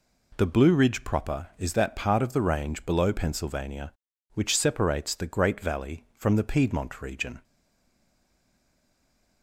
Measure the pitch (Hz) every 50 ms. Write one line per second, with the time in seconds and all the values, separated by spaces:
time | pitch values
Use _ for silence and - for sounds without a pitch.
0 | _ _ _ _ _ _ - - 101 85 - 117 131 170 180 143 131 127 117 -
1 | - - - 76 - - 71 69 87 - _ - 95 87 - 113 104 - - -
2 | - 104 104 113 131 123 - 143 107 90 78 76 71 73 78 - - - 85 82
3 | 90 98 104 - - 80 73 - 82 71 71 69 69 69 69 69 71 76 _ _
4 | _ _ _ _ _ _ _ 107 104 - - - - 147 - - 104 85 73 73
5 | - - - _ 90 80 - 104 90 95 - - 92 87 73 69 67 69 82 -
6 | _ _ _ _ - 107 104 107 107 - - 151 139 117 - 71 65 65 - -
7 | - 65 65 - - - - - _ _ _ _ _ _ _ _ _ _ _ _
8 | _ _ _ _ _ _ _ _ _ _ _ _ _ _ _ _ _ _ _ _
9 | _ _ _ _ _ _ _ _